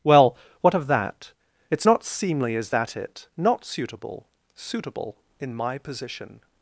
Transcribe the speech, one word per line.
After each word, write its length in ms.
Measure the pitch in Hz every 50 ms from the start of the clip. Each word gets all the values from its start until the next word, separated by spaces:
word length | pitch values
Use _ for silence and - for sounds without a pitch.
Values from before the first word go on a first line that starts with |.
| _
"Well, 320 | 147 147 143 135 120 - - - - _ _
what 120 | - 175 202
of 140 | 180 143
that? 440 | 135 143 117 98 - - _ - - _ _ _ _ _ _ _ _
It's 140 | - -
not 220 | - 220 226 - -
seemly, 500 | - - - 214 185 160 143 127 117 113
is 180 | 113 110 -
that 280 | - 117 117 - -
it? 300 | 110 98 - _ - - _ _
Not 260 | - 170 226 247 - -
suitable 600 | - - - 127 - 117 107 - - - - - _ _ _ _ _ _
suitable 640 | - - - - 233 - - - - - 110 - _ _ _ _ _
in 140 | 143 131 117
my 240 | 113 117 123 131
position?" 640 | 135 _ 156 131 120 131 117 - - - 104 104 110 _ _ _ _